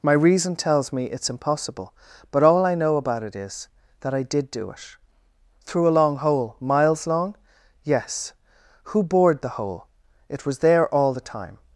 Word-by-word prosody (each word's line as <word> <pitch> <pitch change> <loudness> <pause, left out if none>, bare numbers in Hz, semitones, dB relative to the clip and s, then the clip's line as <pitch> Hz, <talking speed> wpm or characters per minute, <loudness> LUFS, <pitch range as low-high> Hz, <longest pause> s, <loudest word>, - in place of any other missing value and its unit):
My 145 0 +4
reason 175 +4 +4
tells 150 -5 0
me 130 -2 -4
it's - - -4
impossible. 130 -7 -5 0.4
But 140 +1 +2
all 170 +4 +7
I 180 - +2
know 155 -3 +1
about 125 -5 -3
it 105 -3 -11
is, 100 -1 -10 0.3
that 135 0 -5
I 135 - -1
did 135 +1 -3
do 115 -4 -9
it." - - -17 0.7
"Through 170 -1 +1
a 160 - +3
long 150 -3 +4
hole, 135 -6 -1
miles 150 +4 +2
long?" 170 +5 -2 0.5
"Yes." - - -2 0.6
"Who 215 - +3
bored 175 -5 +3
the 125 - -7
hole?" 95 -4 -8 0.4
"It 140 +1 -11
was 135 -2 -3
there 165 0 +5
all 135 -2 +3
the 130 - -11
time. - - -13
145 Hz, 180 wpm, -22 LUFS, 130-165 Hz, 0.7 s, all